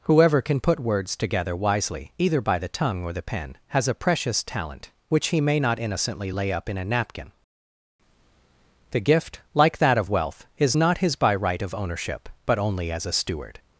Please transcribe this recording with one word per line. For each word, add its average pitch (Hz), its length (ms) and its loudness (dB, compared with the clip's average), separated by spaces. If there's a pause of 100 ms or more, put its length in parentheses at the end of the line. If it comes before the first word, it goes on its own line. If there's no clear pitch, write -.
Whoever 156 360 6
can 143 180 0
put 170 200 2
words 104 360 -2
together 90 400 -2
wisely, 98 600 -2
either 160 240 2
by 101 160 2
the 87 100 -4
tongue 98 360 -2
or 85 100 -6
the 87 80 -6
pen, 73 360 -8 (100)
has 131 200 0
a 127 60 0
precious - 500 -2
talent, 78 480 -10 (180)
which 156 180 0
he 165 120 0
may 147 200 2
not 117 200 0
innocently 101 520 -4
lay 98 220 -2
up 87 180 -4
in 98 80 -4
a 92 60 -4
napkin. 117 480 -4 (1600)
The 123 80 0
gift, 147 420 2 (120)
like 156 240 4
that 131 200 4
of 98 120 -2
wealth, 87 380 -2 (100)
is 135 200 2
not 165 240 2
his 175 180 0
by 110 180 4
right 92 280 -2
of 95 120 -6
ownership, 87 540 -6 (160)
but 117 140 2
only 92 340 -2
as 82 140 -6
a 87 60 -4
steward. 71 480 -6 (200)